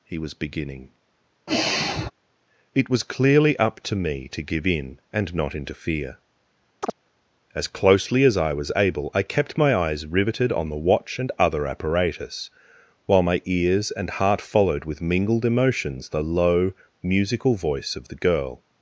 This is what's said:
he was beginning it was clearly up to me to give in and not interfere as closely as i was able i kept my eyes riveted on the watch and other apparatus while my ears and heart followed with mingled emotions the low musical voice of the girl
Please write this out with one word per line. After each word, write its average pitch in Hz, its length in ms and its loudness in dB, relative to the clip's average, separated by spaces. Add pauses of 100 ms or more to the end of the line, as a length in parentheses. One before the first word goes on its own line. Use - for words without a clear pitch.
he - 140 -8
was 78 160 -6
beginning 69 560 -8 (1800)
it 135 160 2
was 127 140 2
clearly 143 540 4
up 110 240 0
to - 140 -4
me 73 340 -4
to - 120 -8
give 78 240 -4
in 69 340 -2 (120)
and 92 220 -4
not 78 200 -2
interfere 76 640 -6 (1400)
as 80 140 -4
closely 101 560 4
as 123 120 6
i 80 180 0
was 73 220 -6
able 78 380 0
i 98 100 0
kept - 340 -4
my 143 180 4
eyes 78 320 -2
riveted 101 440 0
on 80 180 -2
the 76 80 -6
watch 85 420 2
and 127 200 -4
other 78 280 2
apparatus 78 840 -2 (560)
while 95 180 6
my 87 220 2
ears 92 460 0
and 95 180 -6
heart 98 320 0
followed 87 440 0
with 78 160 -6
mingled 101 440 0
emotions 117 640 0
the 78 140 -2
low 87 500 2 (300)
musical 101 520 0
voice 76 400 -4
of - 140 -12
the 71 60 -12
girl 69 480 -2 (180)